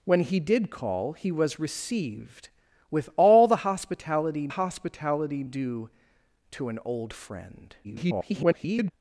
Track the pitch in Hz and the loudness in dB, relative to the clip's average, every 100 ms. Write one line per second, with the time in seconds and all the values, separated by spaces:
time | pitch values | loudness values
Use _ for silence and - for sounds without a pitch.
0 | - 175 170 190 156 240 208 - 113 92 | 4 2 4 0 2 0 0 -6 -4 -2
1 | 117 160 190 160 156 - 156 - - 233 | -4 -4 -4 0 0 0 -6 -6 -4 -4
2 | 139 107 113 - - _ _ _ _ 151 | -4 -8 -16 -20 -20 _ _ _ _ -4
3 | - - 196 226 233 220 196 190 - 180 | -2 4 8 10 8 4 0 -4 -8 -10
4 | 160 156 160 151 143 185 185 - 170 - | -2 -2 -2 -4 -6 -4 -4 -4 -10 -6
5 | 151 147 151 143 131 135 127 117 113 _ | -4 -2 -2 -4 -6 -4 -4 -4 -8 _
6 | _ _ _ _ _ - 127 113 - 120 | _ _ _ _ _ -8 -6 -6 -6 -6
7 | 113 - - 95 92 - - - 104 107 | -6 -12 -14 -14 -14 -18 -20 -18 -14 -4
8 | 175 190 - 196 170 - 160 226 208 _ | -2 -2 -4 0 2 2 -2 -2 -4 _